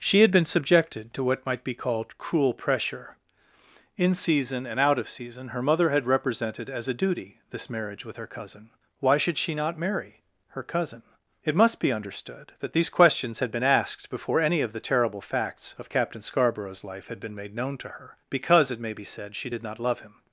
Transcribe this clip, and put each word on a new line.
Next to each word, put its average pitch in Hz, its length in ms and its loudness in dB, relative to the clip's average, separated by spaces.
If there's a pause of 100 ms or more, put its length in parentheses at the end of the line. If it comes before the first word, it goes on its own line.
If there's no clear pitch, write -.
She 196 180 4
had 214 100 8
been 180 140 4
subjected 156 680 2
to 135 100 -4
what 131 220 0
might 127 180 -4
be 123 120 -6
called 113 420 -2
cruel 139 380 2
pressure. - 640 -4 (800)
In 180 180 2
season 131 500 0
and 117 140 -4
out 160 180 4
of 117 100 -4
season 123 420 -12
her 123 120 -4
mother 156 300 4
had 139 160 2
represented 120 640 0
as 120 160 -6
a 131 60 0
duty 123 440 -2 (140)
this - 180 -10
marriage 107 340 -6
with 110 140 -12
her 113 80 -10
cousin. 107 460 -12 (280)
Why 135 200 4
should 165 180 0
she - 160 -2
not 151 240 -4
marry 170 460 -6 (260)
her 131 140 -10
cousin? 165 400 -4 (420)
It 151 100 0
must 220 240 4
be 147 120 2
understood 110 600 -8 (100)
that 131 120 -6
these 165 160 2
questions 139 500 4
had 123 120 0
been 117 120 -2
asked 127 460 2
before 127 300 -2
any 160 220 2
of 110 120 -2
the 113 60 -4
terrible 113 420 0
facts - 560 -4
of - 120 -12
Captain 120 340 -2
Scarborough's 107 600 0
life 95 260 -10
had 110 100 -8
been 104 160 -10
made 101 180 -10
known 131 240 -4
to - 120 -12
her. - 280 -18 (140)
Because, 147 400 4
it 117 80 -6
may 113 140 -6
be 104 100 -10
said, 101 320 -8
she - 160 -6
did 117 140 -6
not 110 180 -8
love 120 180 0
him. 104 160 -20 (180)